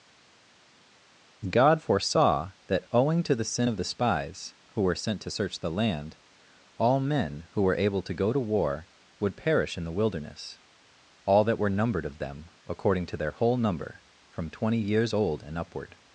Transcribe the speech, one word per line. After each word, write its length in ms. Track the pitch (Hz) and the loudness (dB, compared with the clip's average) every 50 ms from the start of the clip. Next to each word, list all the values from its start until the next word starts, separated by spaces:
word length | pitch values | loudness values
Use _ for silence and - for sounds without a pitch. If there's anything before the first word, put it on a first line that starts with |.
| _ - _ _ _ _ _ _ _ _ _ _ _ _ _ - - _ - - _ _ - - - - - _ - 95 | _ -20 _ _ _ _ _ _ _ _ _ _ _ _ _ -20 -20 _ -20 -20 _ _ -20 -20 -20 -20 -16 _ -8 0
God 320 | 90 113 127 147 160 160 | 4 6 6 6 4 2
foresaw 680 | - - 104 98 - - - 160 147 107 78 69 80 95 - _ _ | 2 0 0 0 2 2 2 4 4 4 4 2 -2 -6 -12 _ _
that, 180 | - 98 90 - - - | -2 -2 -2 0 2 2
owing 280 | 117 131 151 165 170 165 | 2 2 4 2 0 2
to 120 | - 139 | 0 0
the 80 | 113 110 | 0 0
sin 240 | - - - 120 | -4 -2 -2 -2
of 120 | 120 113 | -2 0
the 80 | - 110 | -2 -6
spies 680 | - - - 123 117 95 73 71 76 90 - - - - _ _ _ _ | -6 -4 -2 0 0 0 0 -2 -6 -10 -14 -16 -18 -18 _ _ _ _
who 80 | 113 | 0
were 120 | 98 90 85 | 0 0 0
sent 260 | - - 113 107 90 | 0 -2 -4 -6 -4
to 80 | - 95 | -6 -10
search 300 | - - 104 90 - - | -4 -4 -4 -4 -4 -6
the 100 | - 85 | -6 -4
land, 460 | 80 98 113 113 87 73 73 80 - - _ _ _ - - - - - - - _ | -2 0 0 0 -2 -2 -6 -10 -14 -16 _ _ _ -20 -20 -20 -20 -20 -20 -20 _
all 240 | - 113 120 131 139 | 0 2 2 2 2
men 460 | 135 139 147 143 92 73 73 73 85 - | 0 0 0 0 0 -2 -4 -10 -12 -6
who 100 | - 107 | -2 2
were 120 | 98 92 90 | 2 2 4
able 280 | - 95 104 98 98 | 2 2 2 0 0
to 100 | - - | -4 -4
go 180 | 90 76 95 107 | -2 0 0 0
to 80 | 123 143 | 0 0
war 480 | 123 104 107 104 85 71 69 76 85 - _ _ _ _ _ _ | -2 0 0 0 2 0 -2 -4 -8 -16 _ _ _ _ _ _
would 180 | 104 98 - | -2 -2 -2
perish 380 | - - 160 160 123 78 - - | -2 -2 0 2 2 0 -2 -4
in 100 | 92 85 | -8 -6
the 80 | 82 | -4
wilderness, 680 | 82 92 110 110 95 82 73 73 78 - - - - - _ _ _ _ _ _ _ _ _ - _ _ _ | -2 0 0 0 0 -4 -8 -10 -14 -16 -16 -18 -18 -20 _ _ _ _ _ _ _ _ _ -20 _ _ _
"all 180 | 98 98 104 107 | 6 6 6 6
that 120 | 110 113 | 4 2
were 140 | - 104 101 | 0 0 0
numbered 340 | 98 101 110 120 104 85 73 | 2 0 0 0 0 -2 -4
of 140 | 76 71 - | -4 -8 -6
them, 320 | 71 67 71 71 82 - - _ _ | -8 -8 -8 -12 -16 -18 -20 _ _
according 400 | - 87 - - 107 95 92 87 | -10 -10 0 2 2 2 2 0
to 100 | - - | -4 -4
their 140 | 78 80 76 | -4 -4 -4
whole 260 | - - 117 117 123 | -2 0 0 0 2
number, 460 | 127 113 107 90 76 - - - - - - _ _ _ _ | 2 2 0 0 -2 -6 -10 -14 -18 -20 -20 _ _ _ _
from 220 | - - 85 78 | -8 -8 -8 -8
twenty 260 | - - 113 110 117 | -6 -4 -2 0 0
years 380 | 117 104 101 107 110 117 113 107 | 0 0 2 2 2 2 2 2
old 280 | 104 107 87 76 69 | 0 2 0 0 -4
and 140 | - 73 80 | -6 -8 -6
upward." 400 | 85 85 - - 69 - - - _ _ _ | -6 -8 -6 -8 -10 -10 -10 -16 _ _ _